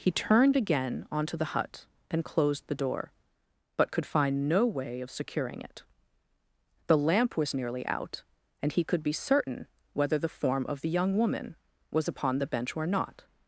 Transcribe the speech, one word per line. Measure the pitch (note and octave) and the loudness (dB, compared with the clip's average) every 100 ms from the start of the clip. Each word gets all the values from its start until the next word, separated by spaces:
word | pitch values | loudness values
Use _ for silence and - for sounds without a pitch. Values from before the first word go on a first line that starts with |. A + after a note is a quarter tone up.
He | F#3 | 0
turned | - - A3 C#4 | 0 4 6 6
again | C4+ G3+ C#3+ C3 C#3+ - | 4 2 0 0 -4 -4
onto | D3+ D3+ D#3+ | -2 -2 -2
the | D#3 | -2
hut | A#2+ - - - _ _ | -2 -4 -10 -20 _ _
and | E3 | -4
closed | - - D3 C#3+ | 0 2 2 0
the | - | -4
door, | C#3 C3+ A#2+ - _ _ _ _ _ _ - | -4 -2 -2 -8 _ _ _ _ _ _ 0
but | - | 2
could | - | 0
find | - D#3 C#3 C#3 C#3+ | 0 2 2 2 2
no | F3 | 2
way | A#3+ D3 B2+ B2 | 2 0 -4 -6
of | B2+ | -8
securing | - - - B2+ - | -8 -4 -2 -4 -6
it. | - - - _ _ _ _ _ _ _ _ _ - | -12 -16 -20 _ _ _ _ _ _ _ _ _ 2
The | D#3 | 2
lamp | D3 F#3+ B3 | 4 2 2
was | - D3 | 0 -2
nearly | C3+ A#2+ B2+ | -2 -4 -4
out, | - - - - _ _ _ _ | -4 -4 -6 -12 _ _ _ _
and | D3 | 0
he | F3 | 0
could | E3 E3 | 0 0
be | D3+ | -2
certain | D#3 - C#4 - A#2+ - _ _ | -4 0 0 0 -8 -10 _ _
whether | - C#3+ D3+ | -2 0 0
the | D#3+ | -2
form | - C3+ C3+ B2+ | -2 0 0 -2
of | C#3 | -4
the | E3 | -2
young | F3 F#3 G3 | 0 0 2
woman | A3+ A#2+ - - _ _ _ | 0 0 -6 -14 _ _ _
was | D#3 D#3 | -2 -2
upon | - C3+ C3 | -2 0 0
the | C#3 | 0
bench | A#2+ B2 D#3+ | -2 -2 -4
or | D#3+ | -2
not. | G3 - - _ _ | 0 -2 -8 _ _